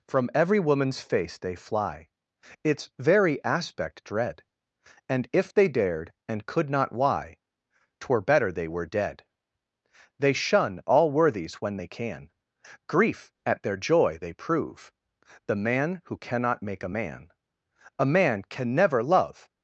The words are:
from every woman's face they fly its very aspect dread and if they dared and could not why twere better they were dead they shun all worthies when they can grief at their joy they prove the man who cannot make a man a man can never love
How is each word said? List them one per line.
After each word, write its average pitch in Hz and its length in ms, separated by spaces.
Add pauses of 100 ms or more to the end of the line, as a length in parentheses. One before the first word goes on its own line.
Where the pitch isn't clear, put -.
from 123 260
every 175 260
woman's 139 420
face 90 360
they 92 180
fly 85 540 (540)
its - 340
very 165 460
aspect 120 600
dread 107 380 (680)
and 127 240
if - 220
they 202 140
dared 92 440 (160)
and 107 200
could 156 240
not 135 200
why 101 460 (640)
twere 110 260
better 131 260
they 85 160
were 85 200
dead 90 380 (920)
they 139 160
shun 131 540
all 147 240
worthies 131 500
when 104 160
they 90 140
can 82 420 (560)
grief 180 460 (120)
at 113 200
their 101 120
joy 98 440
they 85 140
prove - 580 (560)
the 110 80
man 135 480
who 107 120
cannot 120 460
make 101 220
a 92 120
man 80 380 (680)
a 135 80
man 135 440
can 123 260
never 147 260
love 135 480 (140)